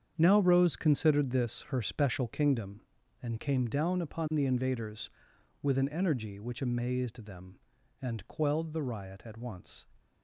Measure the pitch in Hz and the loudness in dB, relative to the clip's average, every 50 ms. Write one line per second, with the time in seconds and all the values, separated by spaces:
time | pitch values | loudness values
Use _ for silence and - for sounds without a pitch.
0 | _ _ _ - 160 180 202 214 185 180 180 180 180 170 - - - 156 147 - | _ _ _ 4 6 6 6 6 6 6 6 6 6 4 2 2 4 4 4 6
1 | - 160 143 147 143 127 123 131 120 113 - - - - - 123 104 - - - | 4 4 4 4 2 2 2 0 0 0 -4 -10 -8 -2 -2 -2 -2 -2 0 0
2 | 147 131 - - 127 113 - - 147 147 135 120 104 98 101 107 _ _ _ _ | 0 0 0 -2 -4 -4 0 0 2 2 2 0 -2 -6 -10 -14 _ _ _ _
3 | _ _ _ _ - 117 117 110 - 139 139 127 123 113 110 139 156 175 185 180 | _ _ _ _ -6 -6 -4 -4 -2 0 2 2 2 0 0 0 0 0 0 0
4 | 170 - - - 160 151 156 151 139 135 127 120 131 131 131 117 113 107 107 - | -2 -4 -4 -4 -2 0 0 2 2 2 2 2 0 0 -2 -2 -4 -8 -8 -10
5 | - - _ _ _ _ _ _ _ _ _ _ - 143 131 135 135 139 135 165 | -12 -14 _ _ _ _ _ _ _ _ _ _ -2 0 2 2 0 0 0 -2
6 | 190 185 143 120 110 104 98 98 104 120 120 - 139 123 120 120 120 123 127 127 | 0 0 0 0 -2 -6 -8 -8 -8 -8 -6 -4 -2 -2 0 0 0 -2 -2 -2
7 | 127 120 _ - 104 104 95 90 92 92 95 _ _ _ _ _ _ _ _ _ | -2 -4 _ -10 -12 -12 -12 -12 -12 -14 -16 _ _ _ _ _ _ _ _ _
8 | - 123 117 104 - - - - 156 143 147 160 165 160 151 160 147 123 117 104 | -6 -4 -4 -6 -8 -10 -4 -2 0 0 0 -2 -4 -4 -4 -4 -4 -2 -4 -6
9 | 98 95 95 98 - 117 107 113 120 120 98 87 - - - - - _ - - | -6 -10 -12 -12 -12 -12 -10 -8 -8 -8 -8 -8 -12 -14 -16 -18 -18 _ -20 -20
10 | _ _ _ _ | _ _ _ _